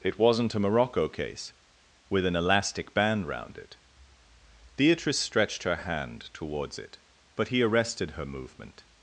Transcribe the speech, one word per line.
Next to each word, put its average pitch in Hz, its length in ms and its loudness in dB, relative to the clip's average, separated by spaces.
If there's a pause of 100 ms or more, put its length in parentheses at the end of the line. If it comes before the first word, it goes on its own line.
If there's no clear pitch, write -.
It 92 160 -2
wasn't 113 380 4
a 107 40 0
morocco 104 480 2
case, - 460 -8 (560)
with 95 160 2
an 90 100 2
elastic 90 580 0
band 104 340 2
round 62 300 -8
it. - 200 -18 (1000)
Beatrice 156 420 2
stretched - 460 0
her 87 120 2
hand 69 560 -6
towards 73 460 -6
it, - 200 -16 (360)
but 110 140 0
he 123 140 2
arrested 107 500 2
her 73 120 -8
movement. 64 600 -14 (180)